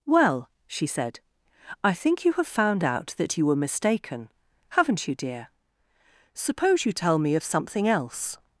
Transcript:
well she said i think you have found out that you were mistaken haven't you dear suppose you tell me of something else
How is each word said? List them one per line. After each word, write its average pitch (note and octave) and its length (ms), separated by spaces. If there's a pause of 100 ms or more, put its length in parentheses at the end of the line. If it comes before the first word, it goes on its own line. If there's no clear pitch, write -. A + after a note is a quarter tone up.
well C4+ 440 (180)
she - 200
said A#2+ 320 (640)
i G3 100
think D#4+ 320
you E4+ 80
have - 140
found G#3 360
out B2 340
that E3 200
you D#3+ 80
were D3 100
mistaken C#3+ 760 (400)
haven't C#4 380
you C#3 80
dear B2 340 (840)
suppose - 520
you G#3+ 80
tell E3 260
me D3+ 160
of D#3 80
something - 440
else E3+ 500 (240)